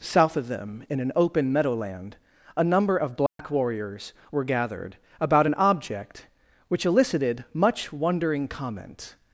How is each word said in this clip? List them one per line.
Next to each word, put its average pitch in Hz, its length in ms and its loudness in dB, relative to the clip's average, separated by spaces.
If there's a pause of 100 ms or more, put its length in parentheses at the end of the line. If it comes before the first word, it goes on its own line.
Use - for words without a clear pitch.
South 160 340 4
of 127 120 -2
them 107 420 -8
in 135 100 -2
an 127 160 -2
open 165 380 2
meadowland 110 640 -2 (400)
a 165 60 2
number 185 340 4
of 135 180 -2
black - 360 -2
warriors 110 640 -2 (180)
were 139 140 -2
gathered 110 520 -2 (240)
about 151 280 4
an 156 100 2
object 160 720 -2 (400)
which - 180 -2
elicited 151 680 2
much 196 380 0
wondering 156 560 -2
comment. 107 680 -10 (180)